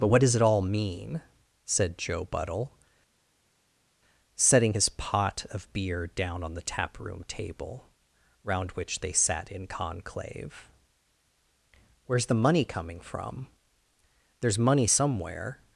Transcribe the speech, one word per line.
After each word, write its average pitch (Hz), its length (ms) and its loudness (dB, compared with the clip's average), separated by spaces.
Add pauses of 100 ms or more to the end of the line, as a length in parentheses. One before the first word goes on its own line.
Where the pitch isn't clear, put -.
"But 110 60 4
what 123 160 8
does 127 120 6
it 117 80 4
all 110 200 6
mean?" 104 600 -4 (440)
said 87 320 0
Joe 87 260 -4
Buttle, 85 480 -4 (1600)
setting 117 380 6
his 104 180 2
pot - 640 -2
of - 220 -8
beer 87 340 -2
down 87 380 -4
on 82 100 -6
the 85 80 -8
taproom - 640 -6
table, - 640 -10 (560)
round 92 280 -2
which - 280 -6
they 85 100 -4
sat - 400 0
in 92 160 -10
conclave. - 1040 -10 (1400)
"Where's 123 200 0
the 127 80 2
money 131 300 4
coming 85 360 -8
from? 123 480 -10 (920)
There's 110 180 2
money 123 300 4
somewhere." 101 760 0 (140)